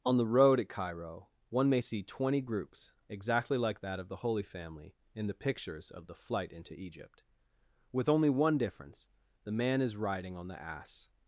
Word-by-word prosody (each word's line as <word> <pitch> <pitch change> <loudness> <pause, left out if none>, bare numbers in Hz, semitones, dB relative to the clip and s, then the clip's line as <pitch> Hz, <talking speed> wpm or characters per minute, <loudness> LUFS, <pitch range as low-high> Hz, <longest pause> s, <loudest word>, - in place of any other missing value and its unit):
On 125 0 +4
the 120 - +4
road 130 +3 +8
at - - -2
Cairo 85 -4 -8 0.2
one 130 +3 +4
may 130 -2 +5
see 115 -4 -2
twenty 135 +7 0
groups 115 -7 -6 0.2
exactly 120 +6 0
like 115 -4 -1
that 95 -1 -5
of 95 - -9
the - - -9
Holy 115 -4 -1
Family 80 -6 -13 0.2
in 110 -1 -5
the 100 - -3
pictures 120 - -5
of - - -15
the - - -14
Flight - - -4
into 85 +1 -14
Egypt; 90 -3 -15 0.7
with 130 +1 -1
only 155 0 +6
one 150 +3 +4
difference. 90 - -6 0.3
The 105 - -9
man 125 +4 +2
is 120 -5 -1
riding 95 -3 -4
on 90 0 -10
the 90 -2 -10
ass. - - -11
110 Hz, 190 wpm, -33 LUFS, 95-130 Hz, 0.7 s, road